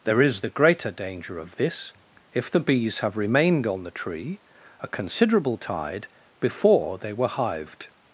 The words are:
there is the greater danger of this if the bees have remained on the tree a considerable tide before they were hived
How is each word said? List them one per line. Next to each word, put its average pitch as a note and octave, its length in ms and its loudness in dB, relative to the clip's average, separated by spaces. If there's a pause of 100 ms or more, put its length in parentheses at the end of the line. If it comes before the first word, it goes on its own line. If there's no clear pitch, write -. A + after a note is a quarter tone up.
there A2+ 180 4
is C3 200 2
the A2+ 80 -6
greater D3 440 2
danger F#2 460 -10
of E2 180 -12
this - 360 -4 (400)
if - 180 -4
the E3+ 120 2
bees A#2+ 380 0
have G#2 180 -2
remained C3 500 2
on F#2+ 160 -2
the E2+ 80 -10
tree G2+ 480 -8 (400)
a - 80 -10
considerable C#3 720 2
tide E2+ 500 -6 (320)
before A#2+ 580 2
they G#2+ 140 -8
were A#2+ 160 -2
hived F2 640 -6 (240)